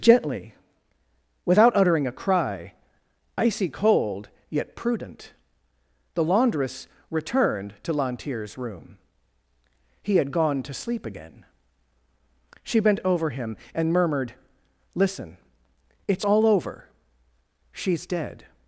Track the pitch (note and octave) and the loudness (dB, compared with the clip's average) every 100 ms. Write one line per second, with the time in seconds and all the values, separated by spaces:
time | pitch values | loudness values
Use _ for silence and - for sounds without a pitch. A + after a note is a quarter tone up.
0 | G#3 A#3+ D#3 A2 G2+ _ _ _ _ _ | 8 6 4 -8 -10 _ _ _ _ _
1 | _ _ _ _ - F3+ A#3 G#3+ F3+ D#3+ | _ _ _ _ 2 6 6 6 2 2
2 | C3 - - F#3 B2+ F#2+ F2+ _ _ _ | 0 -4 0 0 0 -6 -10 _ _ _
3 | _ _ _ - A3+ - F3 - G#3 F#3 | _ _ _ 0 0 0 -4 0 2 4
4 | A2 G2 A2 _ _ D3 - - A#3+ A3+ | 2 -6 -10 _ _ -6 -6 -6 -4 -4
5 | G2 - - _ _ _ _ _ _ _ | -6 -14 -20 _ _ _ _ _ _ _
6 | _ - D#3 G3 B3+ D#3+ C3 - - _ | _ -2 2 2 2 0 -4 -6 -18 _
7 | _ D#3+ D#3 C4 F#3+ G#2+ G2+ - - D3 | _ -6 -2 0 0 0 -8 -8 -4 -2
8 | C3 B2 D3+ A#2 G#2+ - A#2+ F2+ F2+ G2 | -2 -4 -6 -6 -8 -8 -8 -10 -16 -20
9 | _ _ _ _ _ _ _ _ _ _ | _ _ _ _ _ _ _ _ _ _
10 | - F#3+ C#3 E3+ D#3 C#3+ B2+ C3 - A#3+ | 0 0 0 0 0 -2 -4 -10 -6 -6
11 | A2+ F#2+ D#2+ - - _ _ _ _ _ | -6 -12 -16 -20 -20 _ _ _ _ _
12 | _ _ _ _ _ - - A3+ G3+ G3 | _ _ _ _ _ -20 -2 2 2 2
13 | F#3 F3+ D#3 B2 A2+ G#2+ - - E3 F3 | 0 0 -2 -4 -8 -8 -8 -2 0 2
14 | E3+ C#3+ B2 - _ _ _ _ _ E3+ | 2 0 -4 -8 _ _ _ _ _ 0
15 | F#3+ - F2 F#2 _ _ _ _ _ _ | 0 0 -12 -14 _ _ _ _ _ _
16 | - F3+ G3+ G#3+ A3 G3+ A2+ - - _ | -4 -2 2 4 4 2 0 -12 -20 _
17 | _ _ _ _ _ _ _ - F#3+ E3+ | _ _ _ _ _ _ _ -6 -2 -2
18 | - F3 B2+ F#2+ - _ | -2 -6 -6 -10 -20 _